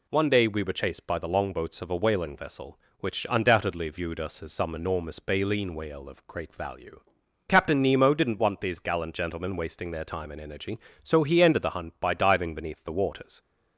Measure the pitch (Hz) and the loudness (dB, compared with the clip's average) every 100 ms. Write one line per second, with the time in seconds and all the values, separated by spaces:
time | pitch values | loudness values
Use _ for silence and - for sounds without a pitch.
0 | _ 143 151 127 113 104 92 - 101 - | _ 0 6 6 6 2 -2 -2 -2 -4
1 | - 85 82 95 98 85 82 - 82 90 | -4 -2 2 2 2 -2 -6 -6 -6 0
2 | 107 101 80 71 71 - 69 - _ _ | 2 2 -2 -8 -10 -10 -12 -16 _ _
3 | 95 - - 117 110 110 101 85 80 76 | -6 -6 -2 2 6 6 4 -4 -6 -4
4 | 87 80 78 - 78 - 85 80 87 92 | -6 -4 -6 -8 -8 -4 -4 -2 -2 -2
5 | 82 - - 98 98 104 95 80 78 71 | -2 -8 -2 0 0 -2 -4 -6 -10 -10
6 | 67 67 - - 78 - 73 64 - - | -14 -18 -12 -10 -10 -10 -10 -10 -18 -20
7 | _ _ _ _ - 190 - 143 135 135 | _ _ _ _ 2 2 4 4 4 6
8 | 135 151 135 107 107 95 98 85 - 87 | 6 4 0 2 0 0 -6 -4 -2 -2
9 | 82 82 85 85 92 90 82 - 87 82 | -4 -4 -4 -4 -4 -4 -4 -6 -8 -6
10 | 80 82 76 73 76 73 - 110 - _ | -6 -8 -8 -12 -12 -12 -10 -10 -12 _
11 | - 160 143 170 175 123 - 90 82 _ | 0 2 4 6 6 6 0 -4 -10 _
12 | 90 90 95 95 87 78 80 76 - 82 | -2 2 4 4 2 -4 -8 -10 -6 -2
13 | 92 - - - _ _ _ | -2 -4 -16 -18 _ _ _